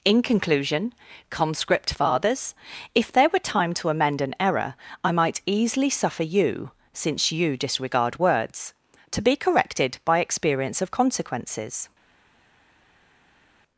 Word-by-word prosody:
In 215 +5 +5
conclusion, 180 - +1 0.3
conscript 155 -2 0
fathers, 210 - 0 0.4
if 235 -1 +3
there 265 +4 +6
were 380 +1 -1
time 175 0 +1
to 170 - -2
amend 150 -2 +1
an 135 -1 -2
error, 185 -8 0 0.3
I 185 - +2
might 165 -1 +1
easily 235 +8 +1
suffer 170 - -1
you, 190 +5 0 0.2
since - - 0
you 160 -3 0
disregard 130 -2 -1
words, 180 +1 0 0.4
to - - -2
be 250 +2 +4
corrected 315 - +1
by 165 0 +4
experience 145 -4 -1
of 190 - -2
consequences. 250 +3 -3
170 Hz, 120 wpm, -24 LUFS, 145-230 Hz, 0.4 s, there